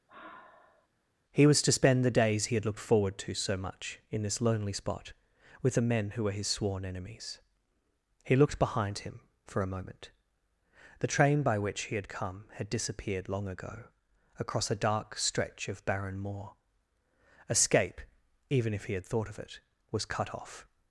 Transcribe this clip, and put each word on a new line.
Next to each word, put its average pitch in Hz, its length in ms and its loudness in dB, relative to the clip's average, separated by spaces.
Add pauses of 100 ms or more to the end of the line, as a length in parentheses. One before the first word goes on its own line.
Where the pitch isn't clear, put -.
(1300)
He 143 160 6
was 147 160 6
to 139 100 4
spend 127 320 4
the 123 60 4
days 110 360 2
he - 80 -2
had 107 120 0
looked 107 140 -2
forward 101 400 4
to - 160 -8
so - 220 -2
much - 440 -8 (100)
in 107 120 -2
this 101 180 -2
lonely 107 320 2
spot - 400 -6 (480)
with 131 140 2
the 127 60 4
men 113 300 2
who 117 120 -4
were 101 80 2
his 101 160 -4
sworn 95 380 -2
enemies. 92 540 -10 (880)
He 131 120 2
looked 143 220 4
behind 101 400 0
him - 220 -12 (240)
for - 180 -4
a 95 40 -2
moment. 92 440 -10 (920)
The 123 60 0
train 147 360 4
by 113 160 4
which 101 240 -2
he - 120 -4
had 101 140 -2
come 98 460 -6
had 107 140 -6
disappeared 104 600 -4
long 98 200 -2
ago - 360 -10 (540)
across - 320 -2
a 117 40 2
dark 107 420 0
stretch - 520 -4
of 101 160 -10
barren 98 340 -2
moor. 101 360 -8 (960)
Escape, - 520 2 (480)
even 117 240 2
if 101 120 -4
he 113 80 -4
had 92 120 -4
thought 110 240 -2
of 104 100 -12
it, - 220 -14 (300)
was 104 140 -2
cut - 300 -4
off. - 320 -14 (240)